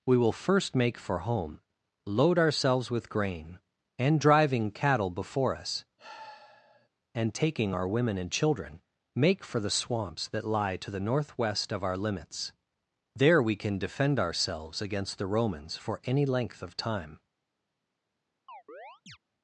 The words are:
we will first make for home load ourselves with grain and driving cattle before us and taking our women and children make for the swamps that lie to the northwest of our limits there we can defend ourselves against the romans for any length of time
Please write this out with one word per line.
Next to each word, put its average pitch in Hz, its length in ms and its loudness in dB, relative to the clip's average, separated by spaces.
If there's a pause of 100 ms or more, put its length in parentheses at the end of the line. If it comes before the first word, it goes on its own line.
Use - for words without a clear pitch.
we 127 120 6
will 113 140 6
first - 440 0
make 120 220 2
for 92 220 -2
home 87 400 -2 (480)
load 139 320 4
ourselves 135 500 2
with 120 200 -2
grain 90 500 -4 (400)
and 147 200 4
driving 143 520 4
cattle 117 400 2
before 101 440 -2
us - 300 -8 (1300)
and 113 220 -2
taking 123 400 0
our 92 160 -2
women 110 300 0
and 90 120 -4
children 101 500 -2 (340)
make 170 280 2
for - 160 -4
the 101 120 -2
swamps 107 580 -4
that 110 180 -6
lie 104 300 0
to - 140 -10
the 98 100 -4
northwest 113 720 -2
of 98 100 -4
our 92 140 -2
limits 95 560 -6 (640)
there 151 260 6
we 110 160 2
can 101 220 -2
defend 135 400 0
ourselves 82 640 -4
against 98 340 -6
the 101 100 -2
romans 92 480 -2
for - 300 -8
any 135 220 2
length 127 340 -4
of 92 160 -12
time 82 440 -6 (2250)